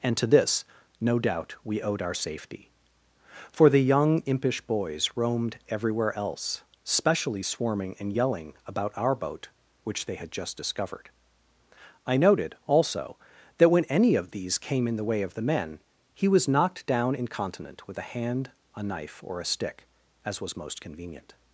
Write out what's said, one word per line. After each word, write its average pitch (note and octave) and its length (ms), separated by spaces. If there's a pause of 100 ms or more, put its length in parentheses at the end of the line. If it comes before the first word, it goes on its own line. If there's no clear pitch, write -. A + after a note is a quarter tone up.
And A#2+ 140
to A#2+ 100
this B2+ 380 (340)
no A#2+ 180
doubt G2 460
we G#2+ 180
owed G#2 200
our F2+ 120
safety, - 560 (800)
for D#3 180
the C#3 120
young C#3+ 380
impish C3 420
boys F2 540
roamed A#2 420 (120)
everywhere A2 460
else, G2+ 460 (220)
specially B2+ 600
swarming G2+ 560
and G2+ 140
yelling G2+ 440 (120)
about G2+ 300
our B2 180
boat, D#2+ 340 (360)
which - 200
they F#2+ 120
had E2 140
just - 260
discovered. - 540 (960)
I B2+ 100
noted, C#3+ 400 (100)
also, A#2+ 500 (420)
that E3+ 100
when F3 160
any F#3 300
of F2+ 160
these F#2 280
came B2+ 280
in A#2 100
the G#2+ 80
way G#2+ 180
of F#2+ 120
the A2+ 60
men, G#2+ 380 (340)
he G3 160
was F#3+ 200
knocked D3+ 380
down B2 280
incontinent F#2+ 760
with F#2+ 120
a - 100
hand, B2 420 (240)
a G#2+ 80
knife, F2 420
or F2+ 160
a E2+ 40
stick, - 420 (380)
as G2+ 160
was F#2 160
most D2+ 240
convenient. E2 540 (180)